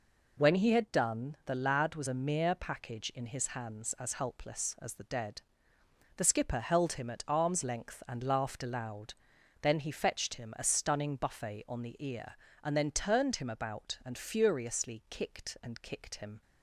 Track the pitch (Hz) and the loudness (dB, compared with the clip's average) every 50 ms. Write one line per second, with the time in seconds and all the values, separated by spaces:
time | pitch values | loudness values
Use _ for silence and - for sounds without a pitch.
0 | _ _ _ _ _ _ _ - 147 147 170 185 208 233 220 233 226 _ - 151 | _ _ _ _ _ _ _ 6 6 8 8 8 6 6 6 6 4 _ 2 2
1 | 123 113 113 113 123 143 156 _ _ - 135 127 131 135 139 143 151 160 156 160 | 4 4 0 -2 -4 -6 -8 _ _ -4 -2 0 2 4 4 4 4 2 0 -4
2 | 139 131 127 127 131 143 147 156 165 170 185 _ - - 151 - - - 120 110 | -4 -2 -2 0 0 0 2 2 4 2 2 _ -4 -6 -6 -8 -6 -10 -10 -8
3 | - - - 131 120 113 139 131 - - - 131 120 113 110 107 113 - - - | -8 -8 -8 -8 -10 -8 -4 -4 -4 -4 -4 -8 -8 -8 -8 -8 -6 -6 -6 -4
4 | 127 117 - - 139 123 - - - 113 113 - - - - - - 120 - - | -4 -6 -2 -2 -4 -4 -4 -8 -14 -12 -6 -4 -4 -4 -4 -6 -10 -10 -10 -10
5 | 131 _ 139 123 113 107 - - _ _ _ _ _ _ _ _ _ _ _ _ | -8 _ -2 -2 -2 -4 -8 -12 _ _ _ _ _ _ _ _ _ _ _ _
6 | _ _ _ - 180 - - 294 294 - - 117 - - 175 175 175 156 - - | _ _ _ 2 2 4 4 4 2 2 0 -2 2 4 6 6 6 4 0 -4
7 | 127 120 117 - - - 147 156 165 170 180 170 143 123 120 117 - - - - | -6 -6 -8 -8 -2 0 2 4 4 4 2 0 0 -2 -2 -4 -6 -12 -16 -16
8 | - - 123 120 127 135 135 135 135 131 - - - 120 123 120 113 110 107 104 | -10 -8 -6 -4 0 2 2 2 2 0 -4 -6 -6 -4 -4 -4 -4 -6 -8 -10
9 | 107 - - _ _ _ _ _ _ _ _ _ - 147 151 160 135 156 139 - | -12 -14 -16 _ _ _ _ _ _ _ _ _ 2 2 2 4 0 -6 -4 2
10 | - 196 - - - - - - 117 110 - - 135 - - - - - 147 143 | 2 2 2 2 -4 -4 -4 -8 -10 -12 -8 -2 0 2 2 2 4 2 2 2
11 | 147 147 143 127 - 139 - - - 107 104 107 - - 123 120 120 120 120 - | 2 -2 -2 -2 -2 -4 -4 -6 -8 -8 -8 -8 -8 -8 -8 -6 -6 -8 -8 -8
12 | 147 139 123 110 - - - _ - - - - - 151 147 151 147 147 - - | -6 -6 -6 -6 -10 -12 -16 _ -20 -20 -20 -8 -4 0 2 2 2 2 0 -2
13 | - 202 214 247 277 277 233 - 139 120 110 - 120 110 107 - _ - - - | 2 4 4 4 4 2 0 -2 -4 -6 -4 -4 -4 -6 -6 -8 _ -12 -12 -10
14 | - 127 123 - - - - 220 220 214 165 131 117 117 - - - - 113 110 | -8 -10 -10 -8 -8 -4 2 6 6 6 6 2 -2 -4 -4 -4 -4 -4 -8 -12
15 | _ _ - - 202 - _ - - - - - - 123 117 - - - - - | _ _ -6 -6 -6 -6 _ -12 -12 -12 -12 -10 -10 -10 -10 -10 -8 -10 -10 -10
16 | - - - - 107 104 107 110 _ _ _ _ | -8 -14 -12 -10 -10 -12 -12 -16 _ _ _ _